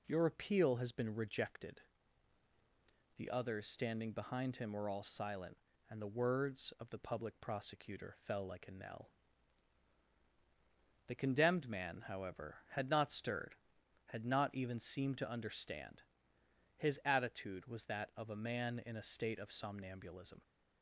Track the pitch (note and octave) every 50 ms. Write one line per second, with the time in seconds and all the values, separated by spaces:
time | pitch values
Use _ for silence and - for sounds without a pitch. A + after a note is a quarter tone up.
0 | _ - C#3+ D#3+ E3+ D#3+ - - - - G#3 G3 E3+ C3+ B2 A#2 B2 A#2+ - -
1 | A#2 A2 G#2+ A2+ A2+ G#2 - - A2 - _ - - D#2 - - - _ _ _
2 | _ _ _ _ _ _ _ _ _ _ _ _ _ _ _ _ _ - _ _
3 | _ _ _ - A2 - - B2+ A#2+ B2 A2 G#2+ A2+ - - - B2 A#2 A2+ A2
4 | A2+ A2 G#2+ A2 G#2 - B2+ B2+ C3 C3 B2 - B2 G#2+ G#2 G#2 G#2 G#2 G2 G2+
5 | G2+ - - - G#2 G#2 G#2 F#2+ F2+ F2 - _ _ _ _ _ _ - A2+ A2
6 | G#2+ G2+ G#2 A#2+ B2 B2 B2+ C3+ C#3 C#3+ C3 - - - - - A#2 A2+ - G#2+
7 | - - A#2+ A2+ A#2 G#2 - _ - - G#2+ G2+ - - - - - - G2+ F#2+
8 | G2 G2 - - - - A2 G2+ G2 F#2 F#2 F2+ - - F#2+ F#2+ F#2+ G2+ - -
9 | - - _ _ _ _ _ _ _ _ _ _ _ _ _ _ _ _ _ _
10 | _ _ _ _ _ _ _ _ _ _ _ _ _ _ _ _ _ _ _ _
11 | _ - B2 - - C3+ B2+ C3 D#3 F3 F#3 F3 C3+ A#2+ A2 F#2 F#2 E2+ F2 G2
12 | G2+ - G2+ F#2+ F#2+ F#2 F2 - D2+ D2+ - - - - - C#3+ C3+ C3 D#3 D3+
13 | C#3+ - - - - B2 G#2 E2 - - - _ _ _ _ _ _ _ _ _
14 | _ - - A#2 A2 A#2+ C3 C#3 C#3+ - - C3+ C3 A#2+ B2 A#2 - - - C#3+
15 | C3+ C3+ C3+ - C3+ - A#2+ A#2+ A2 G#2+ - - - - F#2 D2+ B1+ G#1 - -
16 | - _ _ _ _ _ _ _ _ _ _ _ _ _ _ - - D3+ C3+ -
17 | - C#3+ C#3 C3 B2 A#2 _ - - G#2 F#2+ F#2 - A#2+ A#2 A2 - - G#2+ G#2
18 | G#2+ - _ - A2 A2 G#2+ G#2+ A2 A#2 A#2+ A#2+ A#2+ A#2+ A#2+ A#2+ - A#2+ A2+ A2
19 | - - - - A#2 A2+ A2 F#2 G#2 - - - - G#2 G2+ G2+ F#2+ F#2 F#2+ F#2+
20 | - F2+ F2 F#2 F2+ - - - - _ _ _ _ _ _ _